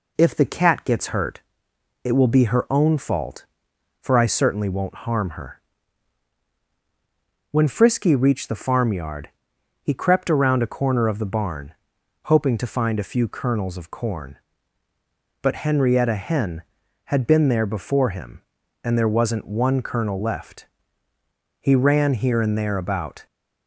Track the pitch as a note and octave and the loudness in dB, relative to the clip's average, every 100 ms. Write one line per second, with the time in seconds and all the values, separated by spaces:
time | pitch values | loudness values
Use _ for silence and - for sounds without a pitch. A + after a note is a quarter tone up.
0 | _ - D#3+ - C#3+ - F3 D3+ - A2+ | _ 2 2 4 0 2 2 2 -2 -2
1 | - G#2 D2 - _ _ _ _ _ _ | -2 -4 -4 -6 _ _ _ _ _ _
2 | B2+ C3 B2+ C3 A2+ B2 - C#3 D#3 D#3 | -2 2 4 4 4 0 0 2 2 0
3 | - F2 C2 - _ _ _ _ _ _ | -2 -4 -4 -12 _ _ _ _ _ _
4 | - B2+ A#2 - C3+ G2+ G2+ F#2+ F#2+ - | 2 2 4 2 0 2 -2 -2 -6 -6
5 | A#2 A2+ F#2+ D#2+ C2+ - _ _ _ _ | -4 -2 -2 -6 -14 -16 _ _ _ _
6 | _ _ _ _ _ _ _ _ _ _ | _ _ _ _ _ _ _ _ _ _
7 | _ _ _ _ _ D3+ D3+ - A#3 - | _ _ _ _ _ 0 0 4 2 4
8 | F#3 C3+ C#3 C3+ - G#2 - B2+ A#2+ F#2+ | 2 4 4 2 -4 -6 0 2 2 -2
9 | D#2 D2 D#2 _ _ _ _ _ - C3+ | -4 -8 -12 _ _ _ _ _ -6 -2
10 | - F#3 - D3 C3+ B2+ A#2 - C3+ B2+ | 2 0 2 2 2 2 -2 -2 -2 0
11 | A2+ G#2 G2+ G#2+ G2 D2+ C#2+ _ _ _ | 0 -2 -4 -2 -4 -6 -10 _ _ _
12 | _ _ - D#3 C#3+ A2+ A#2+ B2+ A2+ G#2+ | _ _ 2 2 2 -2 -4 -2 -2 -2
13 | G2+ B2 A2+ - B2+ A2+ F#2+ F2+ E2 - | -2 -2 -2 -2 -4 -2 -4 -8 -12 -8
14 | A2+ E2+ C2+ C2+ _ _ _ _ _ _ | -6 -6 -10 -18 _ _ _ _ _ _
15 | _ _ _ _ C3 - D3+ D3+ C3 B2 | _ _ _ _ -4 -2 -2 2 2 2
16 | A#2+ G#2 - E3 F#2+ E2 - _ _ _ | 2 -2 -2 -2 -2 -6 -12 _ _ _
17 | _ C#3 A#2+ D#3 C#3+ A#2 G#2+ G#2 - C#3 | _ -2 2 4 4 2 0 -4 -2 0
18 | B2+ F2+ B1 A1+ _ _ _ _ A#2+ A#2 | 0 -2 -12 -18 _ _ _ _ -2 0
19 | A2+ A2 A2+ A2+ - G#2+ B2+ C3 - A#2+ | 2 2 0 -2 -4 -2 0 0 -2 -4
20 | G#2+ F#2+ A2 F#2 - - - _ _ _ | -4 -4 -4 -6 -10 -20 -20 _ _ _
21 | _ _ _ _ _ _ - C3+ C3+ D3 | _ _ _ _ _ _ 0 2 4 2
22 | C#3+ A#2+ B2+ A#2 A2 G#2+ G#2+ G2 F2+ F#2+ | 0 0 0 0 0 -2 -2 -4 -2 -4
23 | D#2 - - _ _ _ | -6 -12 -20 _ _ _